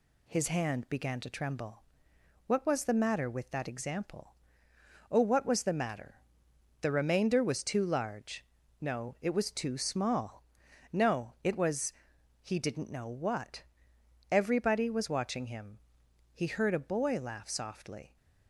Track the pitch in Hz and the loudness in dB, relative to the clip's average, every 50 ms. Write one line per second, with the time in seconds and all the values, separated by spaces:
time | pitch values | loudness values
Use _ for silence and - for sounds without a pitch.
0 | _ _ _ _ _ _ - 170 147 147 160 175 170 156 135 123 117 _ 143 131 | _ _ _ _ _ _ -2 -2 0 2 0 0 2 2 0 -2 -2 _ -6 -4
1 | - 135 127 123 - - - - 147 139 139 120 117 107 110 - _ _ _ _ | -2 -4 -6 -6 -8 -10 -8 -6 -4 -4 -4 -6 -8 -10 -12 -18 _ _ _ _
2 | _ _ _ _ _ _ _ _ _ - 233 262 - 311 294 269 - - 233 226 | _ _ _ _ _ _ _ _ _ 0 0 2 2 0 0 0 2 2 2 4
3 | 220 226 220 175 135 123 117 127 123 - - 135 127 - 120 127 - 139 151 196 | 4 2 2 0 0 -2 -2 -4 -6 -4 -6 -6 -6 -6 -8 -6 -6 -6 -4 -6
4 | 202 - - - - - _ _ _ _ _ _ _ _ _ _ - - - - | -6 -8 -12 -16 -16 -18 _ _ _ _ _ _ _ _ _ _ -20 -20 -20 -20
5 | - _ - 226 240 202 240 277 277 262 247 208 - 196 170 151 131 113 107 104 | -8 _ 4 4 6 6 4 4 4 4 0 2 2 0 0 2 0 -2 -4 -8
6 | - - - _ _ _ _ _ _ _ _ _ _ _ _ _ - 151 143 143 | -12 -18 -20 _ _ _ _ _ _ _ _ _ _ _ _ _ 0 2 4 4
7 | 143 151 170 185 214 220 233 262 254 185 135 - - - - 208 196 180 160 135 | 4 4 4 4 6 6 6 4 4 4 0 0 -2 0 2 2 2 2 2 0
8 | 113 107 104 104 - - - - - _ _ _ _ _ _ _ 151 143 127 120 | 0 -2 -8 -12 -12 -12 -14 -14 -14 _ _ _ _ _ _ _ -4 -2 -2 -2
9 | 117 120 - _ - 170 160 202 202 - - - - 139 127 135 - - - 190 | -4 -8 -10 _ -2 0 0 0 0 0 -4 -4 -4 -4 -2 -2 -4 -2 0 0
10 | 190 226 247 165 110 98 - - _ _ _ _ _ - - - - - - 185 | 2 2 2 0 -2 -4 -12 -18 _ _ _ _ _ -20 -20 -20 -14 -4 2 4
11 | 226 233 175 127 117 117 - _ - 180 - 165 180 160 151 135 - - - - | 4 4 4 2 -2 -8 -16 _ -2 -2 0 2 2 2 2 0 -4 -6 -8 -12
12 | _ _ _ _ _ _ _ _ _ - 185 170 - 147 120 156 160 - 123 131 | _ _ _ _ _ _ _ _ _ -4 -2 0 0 -2 -2 -4 -8 -6 -8 -8
13 | 117 117 120 131 156 202 240 160 113 - - - - - _ _ - _ _ _ | -8 -8 -8 -4 -2 -2 -2 -2 -4 -8 -14 -18 -18 -20 _ _ -20 _ _ _
14 | _ _ _ _ _ _ - 202 202 208 247 240 - 226 220 220 233 233 220 226 | _ _ _ _ _ _ 4 4 4 4 0 2 4 2 2 2 0 0 0 -2
15 | 214 - 151 135 123 - - 127 127 117 120 110 104 101 104 - - _ _ _ | -2 0 -2 -2 -2 -2 -6 -6 -6 -6 -8 -10 -10 -12 -16 -18 -20 _ _ _
16 | _ _ _ _ _ _ _ - 175 160 - - 220 214 185 160 135 - 185 226 | _ _ _ _ _ _ _ -4 -4 -4 0 0 0 2 2 0 -2 -2 -2 0
17 | 269 294 262 165 127 120 113 107 107 - - - 117 107 107 - - - 104 - | 0 0 0 -2 -4 -6 -8 -8 -8 -8 -6 -6 -6 -8 -10 -14 -14 -14 -14 -14
18 | - - _ _ _ _ _ _ _ | -14 -18 _ _ _ _ _ _ _